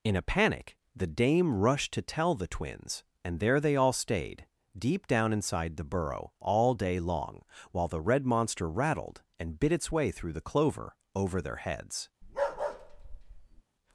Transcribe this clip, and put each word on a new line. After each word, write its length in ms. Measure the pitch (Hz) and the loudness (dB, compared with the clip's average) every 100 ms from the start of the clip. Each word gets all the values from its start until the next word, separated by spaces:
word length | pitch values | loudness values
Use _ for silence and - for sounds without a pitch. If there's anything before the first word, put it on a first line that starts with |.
In 120 | - | 2
a 80 | 95 | 2
panic 540 | - 180 208 67 - - _ | 2 2 2 0 -8 -20 _
the 100 | - | -6
Dame 500 | 90 76 123 165 175 | -4 2 4 6 4
rushed 380 | 101 110 139 - | 4 4 4 -2
to 80 | - | -4
tell 320 | - - 170 | -4 -2 0
the 140 | 135 87 | 0 -2
Twins, 560 | - 73 55 - - _ _ | -4 -6 -8 -10 -10 _ _
and 160 | 90 85 | -6 0
there 200 | 107 143 | 4 4
they 160 | 147 | 4
all 180 | 139 131 | 4 4
stayed, 540 | 123 - 104 58 - - _ _ | 2 0 -2 -2 -10 -18 _ _
deep 300 | 98 113 190 | -4 0 0
down 260 | - 117 110 | 2 4 4
inside 460 | 107 - 90 82 78 | 2 0 -2 -2 -4
the 60 | |
burrow 500 | 73 90 76 53 50 _ | -4 -2 -2 -4 -10 _
all 340 | 92 107 123 | 0 4 4
day 280 | 117 95 90 | 2 0 0
long, 440 | 85 82 64 50 _ - - | 0 -2 -4 -10 _ -20 -8
while 180 | 90 85 | -2 -2
the 100 | 82 | 0
red 260 | 82 135 127 | 2 2 2
monster 440 | 117 113 - 85 | 2 0 -2 -2
rattled 520 | 85 151 107 50 - _ _ | 0 0 -2 -6 -16 _ _
and 220 | 85 78 | -8 0
bit 140 | 147 | 2
its 180 | 170 - | 2 0
way 180 | 165 123 | 0 0
through 240 | - 85 | -2 -6
the 140 | 78 - | -6 -2
clover 480 | 143 151 - 53 _ _ | 2 2 0 -12 _ _
over 280 | 98 98 92 | -2 0 -2
their 160 | 67 57 | -4 -6
heads. 500 | 92 64 50 - - _ - - 571 - - - - - - - - - - - _ _ _ | -6 -6 -8 -10 -10 _ -12 -2 -2 -2 -6 -6 -16 -18 -14 -14 -14 -20 -20 -20 _ _ _